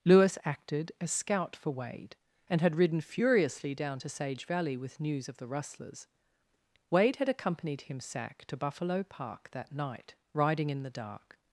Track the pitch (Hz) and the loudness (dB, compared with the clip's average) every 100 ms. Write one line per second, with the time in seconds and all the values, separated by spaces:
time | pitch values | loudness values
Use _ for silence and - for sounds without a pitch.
0 | 175 185 190 - 156 139 - 147 165 - | 10 10 8 2 -6 -6 -4 -6 -6 -8
1 | 175 - - 202 165 - 156 127 123 - | -4 -4 0 0 0 -4 -6 -4 -6 -10
2 | - - _ _ _ 165 175 156 175 160 | -14 -18 _ _ _ 2 2 4 4 4
3 | - - 247 240 147 - 143 135 147 131 | -2 0 4 4 4 -2 -8 -4 -4 -4
4 | 147 - 139 131 - 175 160 127 131 - | -8 -6 -4 -6 -4 -2 -2 -4 -8 -6
5 | 151 143 127 127 120 139 - - - - | -4 -4 -6 -12 -8 -8 -8 -14 -16 -16
6 | - _ _ _ _ _ _ _ _ 170 | -20 _ _ _ _ _ _ _ _ 4
7 | 226 - - - 190 165 156 143 - 135 | 4 2 -2 0 -2 -2 -4 -8 -8 -12
8 | - 127 113 - - 135 143 - 175 185 | -8 -8 -10 -12 -12 -4 -4 -4 -2 -2
9 | 196 - 123 - - 131 - 143 143 117 | -4 -10 -10 -10 -12 -12 -10 -6 -6 -8
10 | - - _ 147 147 156 147 139 135 123 | -16 -20 _ 2 4 4 0 -2 -6 -10
11 | 104 104 _ - _ | -10 -12 _ -20 _